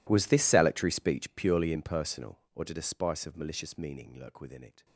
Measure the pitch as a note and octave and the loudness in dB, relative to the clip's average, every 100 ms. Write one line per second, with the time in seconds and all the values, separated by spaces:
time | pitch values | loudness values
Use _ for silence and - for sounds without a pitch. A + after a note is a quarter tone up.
0 | - G#2 - D3 - G2 E2 - F2+ - | 4 2 6 4 6 6 6 4 -2 0
1 | F2+ C#2+ - - F#2+ E2+ E2 E2 - E2 | -2 -2 -6 -2 2 2 2 -2 -2 -4
2 | D2+ - A1 - _ - D#2+ E2 - - | -4 -8 -12 -16 _ -10 -8 -6 -8 -2
3 | F2+ D2+ D#2 D#2+ D#2 D#2+ - - D#2 C2+ | -2 -2 -8 -8 -8 -6 -10 -8 -8 -8
4 | A#1 B1 B1 - C#2 C2 A#1+ _ _ | -14 -16 -16 -14 -16 -16 -18 _ _